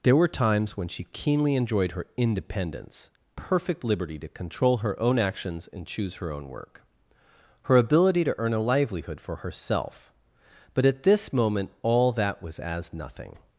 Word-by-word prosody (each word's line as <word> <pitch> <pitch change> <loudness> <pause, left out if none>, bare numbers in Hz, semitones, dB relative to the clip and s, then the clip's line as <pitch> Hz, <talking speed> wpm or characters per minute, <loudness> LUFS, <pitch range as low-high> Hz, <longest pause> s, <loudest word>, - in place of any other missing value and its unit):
There 125 0 +7
were 170 +4 +6
times 110 -7 +1
when 90 -4 -5
she - - -8
keenly 145 -1 +1
enjoyed 110 -8 +1
her 85 0 -7
independence, 95 -7 -4 0.2
perfect 180 -4 -2
liberty 90 -9 -2
to 80 - -10
control 125 +11 0
her 105 -3 -3
own 120 +2 +3
actions 95 -5 -3
and 90 -4 -12
choose 95 -2 -5
her 85 -5 -6
own 70 -1 -9
work; 65 -1 -15 0.8
her 130 -1 +6
ability 170 +9 +5
to - - 0
earn 115 0 0
a 110 - +1
livelihood 120 - -1
for - - -8
herself; - - -5 0.6
but 130 +1 +4
at 135 0 +1
this 205 +2 +4
moment 105 -6 +1
all 120 +2 +4
that 100 -3 -1
was 80 -1 -10
as 85 0 -6
nothing. 75 -6 -12
110 Hz, 170 wpm, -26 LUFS, 90-130 Hz, 0.8 s, There